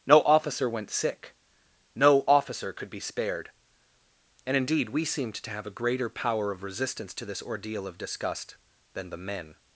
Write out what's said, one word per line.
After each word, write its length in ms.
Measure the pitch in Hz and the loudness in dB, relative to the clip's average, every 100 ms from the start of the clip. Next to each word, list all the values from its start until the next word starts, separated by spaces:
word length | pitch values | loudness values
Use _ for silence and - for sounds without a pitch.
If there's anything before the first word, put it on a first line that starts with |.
| - | 8
No 140 | 151 | 8
officer 440 | 143 156 151 - 127 | 8 4 4 -2 -2
went 220 | 113 101 | -2 -6
sick; 460 | - 151 - - _ _ _ _ _ _ | -4 -4 -4 -18 _ _ _ _ _ _
no 300 | 110 143 139 - | 4 6 6 6
officer 460 | 143 - 117 98 | 4 4 -8 -8
could 160 | - 101 | -8 -10
be 100 | 101 | -10
spared; 520 | - - 107 87 82 _ _ _ _ _ _ _ _ _ - | -6 -4 -2 -4 -8 _ _ _ _ _ _ _ _ _ -2
and 100 | 135 | 0
indeed 320 | 127 156 110 | 2 0 0
we 160 | 135 | -2
seemed 300 | 160 - 120 | -2 -4 -4
to 160 | - - | -6 -8
have 160 | 104 104 | -8 -8
a 100 | 98 | -4
greater 320 | 120 127 120 | -2 0 -4
power 420 | - 123 113 104 | -2 0 0 0
of 120 | 95 | -4
resistance 500 | 98 98 131 - 98 | -8 -4 -4 -4 -10
to 120 | - | -10
this 180 | 101 98 | -10 -8
ordeal 420 | - 110 107 107 | -8 -8 -6 -6
of 140 | 95 87 | -6 -8
disgust 560 | 95 - 98 87 - - _ _ _ | -12 -6 -4 -4 -10 -20 _ _ _
than 180 | 95 92 | -10 -8
the 60 | 85 | -8
men. 400 | 95 98 78 78 _ | -8 -8 -10 -18 _